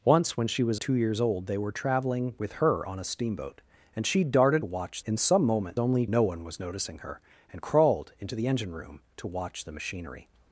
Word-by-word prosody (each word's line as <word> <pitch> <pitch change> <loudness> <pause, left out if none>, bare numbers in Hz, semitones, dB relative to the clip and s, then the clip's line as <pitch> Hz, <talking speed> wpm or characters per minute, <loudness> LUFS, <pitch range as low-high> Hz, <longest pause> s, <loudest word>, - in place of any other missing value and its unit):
Once 165 +3 +5
when 115 -1 0
she 115 +4 +1
was 115 -3 0
two 130 +5 -1
years 115 -2 +1
old 110 -6 +1
they 100 -1 -3
were 105 0 -3
traveling 125 -2 -1
with 105 -1 -5
her 155 -9 +2
on 95 0 -8
a 95 - -8
steamboat, 105 - -5 0.3
and 110 0 -3
she 190 +5 +3
darted 140 +2 +5
watch, 90 +1 -7
in 110 0 -1
some 185 - +5
moment 110 -4 0
only 125 0 +2
no 115 +3 +3
one 85 -6 -1
was 85 +1 -11
noticing 95 +1 -6
her, - - -11 0.3
and - - -13
crawled 150 -5 +4
into 100 +5 -7
the 115 +2 -2
engine 125 -9 -1
room 80 - -13
to - - -10
watch 90 -9 -7
the 85 - -13
machinery. 85 +2 -9
110 Hz, 215 wpm, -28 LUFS, 95-130 Hz, 0.3 s, Once